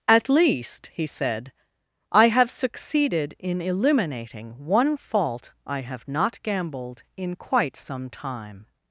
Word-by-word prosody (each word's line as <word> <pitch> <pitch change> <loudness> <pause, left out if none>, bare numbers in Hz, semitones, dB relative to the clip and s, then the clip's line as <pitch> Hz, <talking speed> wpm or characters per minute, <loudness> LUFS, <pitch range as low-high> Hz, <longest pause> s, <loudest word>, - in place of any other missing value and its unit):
"At 225 +3 +7
least," 275 - +2
he 160 - -3
said, 125 -3 -4 0.6
"I 220 +3 +9
have 245 +1 +5
succeeded 255 - -1
in 180 -1 -3
eliminating 145 - -1
one 250 - +3
fault 170 - -2
I 140 -1 -4
have 125 -1 -10
not 150 +11 -1
gambled 150 - -5
in 180 -2 -5
quite 200 - 0
some 130 -1 -8
time." 110 -5 -9
165 Hz, 130 wpm, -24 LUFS, -, 0.6 s, I